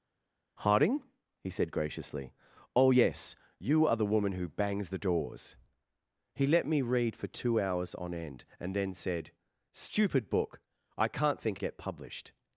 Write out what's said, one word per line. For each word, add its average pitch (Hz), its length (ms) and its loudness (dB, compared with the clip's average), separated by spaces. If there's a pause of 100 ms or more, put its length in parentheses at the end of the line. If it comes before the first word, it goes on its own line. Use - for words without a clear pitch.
(600)
"Harding?" 139 420 4 (400)
he 95 80 -4
said 85 180 0
graciously. 76 640 -4 (420)
"Oh, 131 140 6
yes! 120 460 2 (240)
You 156 260 2
are 117 100 2
the 107 160 0
woman 101 200 2
who 92 160 -4
bangs 101 420 -2
the 95 80 -4
doors." 80 580 -2 (760)
He 139 140 2
let 160 180 4
me 151 160 2
read 120 340 0
for 101 120 -6
two 117 320 0
hours 90 340 0
on 90 180 -6
end, 80 320 -8 (140)
and 92 160 -4
then 98 180 -2
said, 85 380 -4 (420)
"Stupid - 560 0
book. - 340 0 (360)
I 110 100 2
can't 147 320 0
think 101 200 -2
get - 220 -6
published!" - 560 -10 (240)